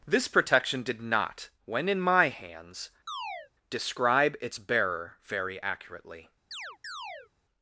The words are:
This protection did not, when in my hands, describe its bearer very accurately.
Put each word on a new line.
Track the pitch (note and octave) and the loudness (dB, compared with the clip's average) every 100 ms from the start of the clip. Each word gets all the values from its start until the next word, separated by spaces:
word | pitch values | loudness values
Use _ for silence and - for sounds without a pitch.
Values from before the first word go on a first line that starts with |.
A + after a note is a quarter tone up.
This | - D3 - | 2 2 4
protection | F#3 - C3 - C3 | 2 6 4 4 -4
did | A#2+ A2+ | -4 -4
not, | A2+ A2+ F#2+ - - _ - | 0 0 0 -6 -18 _ -4
when | A2+ F3+ | -2 0
in | F#3+ | 0
my | F3+ F3+ D3+ | 4 6 4
hands, | - F2+ E2 F2 - - _ - - A5 - - _ _ | 0 -14 -14 -16 -16 -16 _ -10 -8 -6 -8 -14 _ _
describe | A#2+ - - B2 C3 D3 D3 | -6 -4 2 4 6 4 0
its | A#2+ - | -8 -10
bearer | G2+ A#2 G2 E2+ E2+ - | 0 2 2 0 -8 -14
very | - G#2 F#2 F#2+ | -6 -4 -4 -4
accurately. | G2 F#2 - F2 F#2+ E2 D#2 _ _ G#5+ G#5 - - C6+ A#5 E5 - _ _ _ | -6 -6 -8 -14 -14 -18 -18 _ _ -14 -14 -14 -14 -12 -12 -14 -18 _ _ _